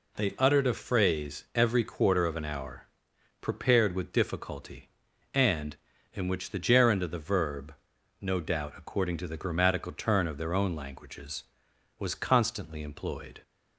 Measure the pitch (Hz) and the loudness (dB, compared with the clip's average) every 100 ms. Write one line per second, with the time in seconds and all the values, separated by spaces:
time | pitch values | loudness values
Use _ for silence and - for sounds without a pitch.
0 | _ - 101 - 135 143 127 107 - 120 | _ -4 -4 2 2 4 2 -4 0 4
1 | 98 78 73 - - 120 120 120 110 - | 4 2 -4 -10 -6 2 2 2 0 2
2 | 107 90 85 80 76 71 65 60 - _ | 2 4 2 -2 -4 -4 -6 -12 -20 _
3 | _ _ _ _ - 107 - 120 107 90 | _ _ _ _ -6 -2 4 4 4 0
4 | 85 123 107 90 - 73 - 65 - _ | 0 0 0 -2 -6 -10 -10 -16 -16 _
5 | _ _ _ 143 123 80 76 - _ _ | _ _ _ 2 2 2 -4 -10 _ _
6 | _ - 92 92 - 98 101 127 120 101 | _ -4 -2 -2 -4 -4 4 6 6 2
7 | 90 80 76 98 78 71 71 - _ _ | -2 -4 0 0 0 -4 -10 -18 _ _
8 | _ _ 95 92 78 80 76 - - 101 | _ _ -2 -2 0 -2 -4 -10 -6 -2
9 | 87 85 87 80 92 82 92 87 - 76 | -2 -2 -4 -6 -4 2 2 2 -6 -4
10 | - 104 85 73 80 92 98 80 69 67 | 2 2 2 -2 0 0 0 -2 -8 -12
11 | 67 - 65 - - _ _ _ _ _ | -14 -14 -10 -12 -12 _ _ _ _ _
12 | 95 - - 127 110 - 78 78 76 71 | -6 -4 2 2 2 -4 -8 -6 -6 -4
13 | 90 73 - - _ _ _ | -6 -6 -10 -16 _ _ _